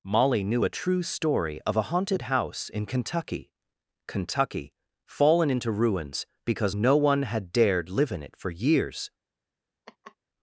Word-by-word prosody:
Molly 110 +2 +3
knew 115 +5 +1
a - - +3
true 180 0 -1
story 90 - -1
of 105 - +1
a 110 +6 0
haunted 190 +2 0
house 130 -1 -2
in 105 -1 -5
Kentucky 130 +9 -4 0.5
Kentucky, 95 - -2 0.3
fallen 155 +1 +4
into 125 -3 0
ruins 95 -10 -1 0.2
because 105 -4 0
no 125 +8 +4
one 140 -1 +4
had 110 -9 -4
dared 95 -7 +3
live 140 +10 +1
in 90 - -5
it 75 - -14
for 95 - -6
years. 125 - 0
115 Hz, 145 wpm, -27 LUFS, 95-145 Hz, 0.5 s, fallen